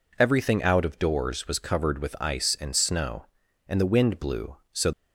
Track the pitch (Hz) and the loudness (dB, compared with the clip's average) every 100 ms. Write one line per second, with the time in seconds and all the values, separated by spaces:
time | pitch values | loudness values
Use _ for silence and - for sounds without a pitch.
0 | _ - 123 135 - 107 90 92 82 - | _ 0 2 4 2 2 4 4 2 0
1 | 82 76 64 - - - - 85 78 71 | 0 0 -2 -6 -6 -8 -2 0 0 0
2 | 73 - 76 65 - - 76 - - 87 | -6 -6 -6 -2 -2 -4 -4 -2 0 -2
3 | 69 55 - _ _ _ - 95 92 117 | -4 -8 -16 _ _ _ -4 -2 2 4
4 | 123 87 73 58 55 - _ - 87 78 | 2 0 -4 -4 -6 -14 _ -2 -2 -2
5 | _ | _